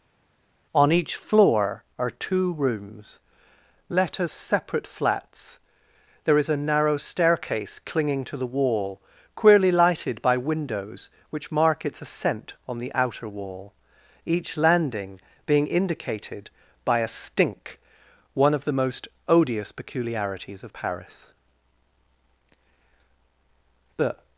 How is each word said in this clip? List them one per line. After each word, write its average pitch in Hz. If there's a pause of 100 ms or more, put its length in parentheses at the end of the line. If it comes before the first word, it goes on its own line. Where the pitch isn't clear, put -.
(760)
On 143
each 170
floor 110 (140)
are 123
two 185
rooms, 107 (720)
let 185
as 170
separate -
flats. - (680)
There 151
is 147
a 151
narrow 151
staircase 160
clinging 143
to 139
the 127
wall, 117 (380)
queerly 208
lighted 170
by 127
windows 123 (220)
which 151
mark 156
its 147
ascent - (120)
on 120
the 120
outer 123
wall, 98 (520)
each 175
landing 131 (240)
being 147
indicated 131 (320)
by 123
a 113
stink, - (540)
one 139
of 143
the 147
most 131 (220)
odious 131
peculiarities 107
of 113
Paris. - (2750)
The 135 (140)